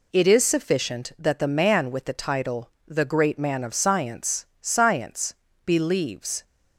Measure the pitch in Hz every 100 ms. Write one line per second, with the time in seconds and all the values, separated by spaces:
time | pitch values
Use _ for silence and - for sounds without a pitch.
0 | _ 185 180 226 - 294 - 135 - 120
1 | 127 - 156 143 143 143 190 202 131 131
2 | - 127 - 139 131 120 117 _ _ 156
3 | 139 156 151 143 147 135 123 - 196 196
4 | 123 113 - - - _ - - 233 160
5 | 107 - - - _ _ - 170 160 190
6 | 143 92 - - _ _ _